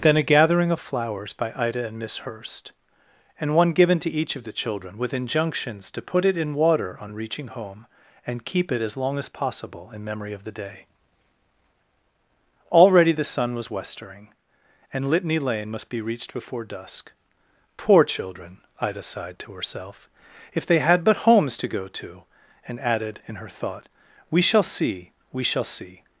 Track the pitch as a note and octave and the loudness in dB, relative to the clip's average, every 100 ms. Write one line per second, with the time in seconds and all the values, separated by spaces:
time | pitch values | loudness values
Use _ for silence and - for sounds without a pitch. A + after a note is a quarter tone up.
0 | D#3 D3+ C#3 D3 D#3 F3 E3+ E3+ - B2 | 4 4 4 6 6 4 2 -2 -4 -4
1 | A#2 G2+ G#2+ - A2+ C3 A#2+ A#2+ A#2 A2+ | -4 -6 -8 -6 -6 -2 -2 -2 -6 -6
2 | A2 - - A2+ - - - _ _ _ | -8 -8 -10 -12 -14 -16 -18 _ _ _
3 | _ _ _ - D3 D#3 F3 D#3+ F3 F3 | _ _ _ -6 2 4 4 6 4 4
4 | D#3+ D#3 D#3+ C3+ A2+ - A#2+ G2+ F2+ G#2 | 0 -2 -4 -6 -6 -6 -4 -4 -8 -4
5 | A#2+ C3 B2 D#3 E3 - - G#2 - - | -4 -2 0 0 0 -2 -8 -8 -10 -10
6 | - F3+ F#3+ F3+ D3+ C#3+ D#3+ D#3 F#2+ - | -2 2 2 0 -4 2 4 4 0 -6
7 | G#2 G#2+ A2 - C3 B2 G2+ G2+ A#2 _ | -10 -8 -6 -8 -8 -10 -10 -12 -20 _
8 | _ _ - A#2+ - F3+ F3+ A#2+ A2 C3+ | _ _ -6 -6 -2 -2 0 -2 -2 -2
9 | C3 C#3+ C#3 - C3+ - A2 F#2 F#2+ A2 | -4 -4 -8 -4 -4 -4 -10 -14 -14 -10
10 | G#2+ G#2+ G#2 G2+ A2 G#2 G2 F#2+ _ _ | -8 -6 -8 -8 -10 -10 -12 -12 _ _
11 | _ _ _ _ _ _ _ _ _ _ | _ _ _ _ _ _ _ _ _ _
12 | _ _ _ _ _ _ _ E3 G3 F#3 | _ _ _ _ _ _ _ 8 8 8
13 | E3 D3+ D3 - B2 A#2+ A2+ G2+ F#2 - | 6 2 -2 0 -2 -2 -4 -6 -6 -10
14 | G2+ G2 G#2 _ _ _ _ _ _ C3+ | -14 -18 -20 _ _ _ _ _ _ -4
15 | C3+ E3 F3 D#3+ C3+ A2 G#2+ A2 - A#2 | 0 0 0 -2 0 -2 -4 -8 -6 -6
16 | A2 A#2 - B2+ - B2 A2 G2 F#2+ - | -4 -6 -6 -8 -8 -10 -8 -12 -10 -12
17 | - _ _ _ _ _ _ - - F#3+ | -12 _ _ _ _ _ _ -6 6 6
18 | D3 - F#2+ F2+ F2 F#2 _ _ A2 G2+ | 6 0 -6 -10 -16 -20 _ _ -6 -4
19 | - G#2 F2 F2+ - F#2 - - F#2+ - | -8 -8 -10 -12 -14 -8 -8 -8 -12 -16
20 | _ _ - - - E3+ - E3 C#3 F3 | _ _ -20 -20 -8 -8 2 2 6 4
21 | F3 G#3+ - A3+ C#3+ - A#2 G#2+ F#2+ - | 4 4 6 6 6 -2 -4 -4 -6 -10
22 | F#2 F#2 _ _ _ _ - B2 C3 A2+ | -12 -16 _ _ _ _ -12 -4 0 0
23 | A2 G#2+ - G2+ G#2+ - G#2 F#2 - _ | -2 -8 -12 -12 -12 -8 -8 -8 -16 _
24 | _ _ _ E3+ F3 A3 - - D3 F#2 | _ _ _ 2 6 4 4 0 -2 -2
25 | F2+ _ _ C3 B2+ C3+ A#2 - F#2 F#2 | -10 _ _ -4 0 0 -2 -4 -6 -18
26 | _ _ | _ _